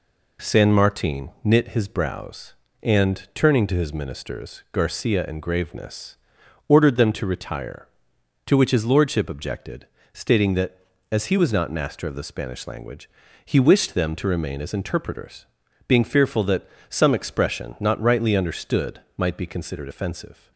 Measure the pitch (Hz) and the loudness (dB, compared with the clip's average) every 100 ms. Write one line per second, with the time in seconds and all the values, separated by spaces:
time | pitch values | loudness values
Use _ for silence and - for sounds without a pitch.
0 | _ _ _ _ - 110 104 104 101 - | _ _ _ _ 0 4 6 6 4 2
1 | 87 69 67 _ 104 113 117 117 101 - | -4 -4 -10 _ 2 2 2 -4 -4 -4
2 | 73 - - - - _ _ _ - 104 | -4 -6 -12 -16 -20 _ _ _ 2 4
3 | 98 95 - - 156 139 101 90 78 76 | 4 0 -8 0 2 4 2 0 -2 -4
4 | 69 65 - 58 - - _ 98 85 - | -8 -10 -10 -10 -10 -18 _ -2 -2 -2
5 | 117 98 80 78 85 87 85 - - - | -2 -2 -2 -6 -2 -2 -4 -8 -14 -16
6 | - _ _ _ _ _ _ 147 147 123 | -20 _ _ _ _ _ _ 6 6 4
7 | 110 - 98 90 - 73 60 50 - _ | 2 2 -4 -6 -6 -8 -8 -12 -20 _
8 | _ _ _ _ - 139 131 120 110 139 | _ _ _ _ 0 2 4 2 2 2
9 | 147 113 82 71 71 60 - 64 - _ | 2 0 -4 -6 -8 -8 -10 -16 -16 _
10 | _ - - 113 101 92 92 _ _ _ | _ -14 0 2 4 0 -2 _ _ _
11 | _ 107 - 196 156 101 85 78 71 - | _ -4 0 0 2 0 -2 -4 -6 -6
12 | 80 69 71 - 67 64 - 58 57 67 | -8 -8 -10 -10 -10 -10 -12 -12 -14 -16
13 | - _ _ _ _ 139 127 185 - - | -20 _ _ _ _ 2 6 4 2 -2
14 | 80 80 101 87 76 69 76 101 - 170 | -2 -2 -2 -2 -2 -6 -6 -6 -4 -6
15 | - - - - _ _ _ _ - 123 | -6 -12 -14 -20 _ _ _ _ 0 2
16 | 113 143 135 113 98 92 - _ _ - | 4 2 2 0 0 -2 -4 _ _ 0
17 | 151 113 - - 90 - 58 - 107 110 | 2 2 -2 -2 -2 -2 -12 -4 -2 0
18 | 113 120 113 101 87 - - 107 67 - | 0 2 2 0 0 -6 -2 -2 -2 -10
19 | _ - 90 90 90 90 - 80 69 - | _ -4 -4 -4 -8 -8 -8 -10 -10 -8
20 | 92 82 - - _ | -8 -8 -14 -20 _